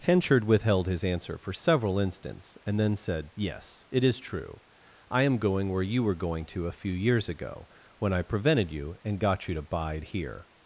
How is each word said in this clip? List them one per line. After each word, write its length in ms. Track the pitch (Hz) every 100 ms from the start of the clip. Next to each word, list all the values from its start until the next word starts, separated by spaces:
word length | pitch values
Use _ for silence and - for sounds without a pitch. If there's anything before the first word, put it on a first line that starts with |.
Henchard 440 | - 180 - 131
withheld 420 | 107 107 110 95 90
his 160 | 87
answer 340 | 92 87 - 82
for 160 | -
several 460 | 92 - 156 107 95
instants, 580 | 98 - - 87 - -
and 140 | - 104
then 160 | 107
said, 340 | 104 - 82 76
"Yes; 500 | - 98 55 - - -
it 120 | 127
is 160 | 127 120
true. 420 | - 85 50 - _ _ - - -
I 100 | 123
am 160 | 139 123
going 340 | 104 95 98
where 120 | 92
you 180 | 95 123
were 140 | 110
going 300 | 85 87 80 78
to 180 | 92
a 60 | 85
few 220 | - 98
years 360 | 90 107 120 98
ago, 380 | 80 - 50 - - - -
when 120 | 104
I 120 | 90
prevented 480 | 85 104 127 147 85
you 260 | 78 71 90
and 160 | 107 98
got 280 | 101 92 -
you 60 |
to 80 | 80
bide 440 | 71 87 78 78
here. 420 | 73 98 71 50 - _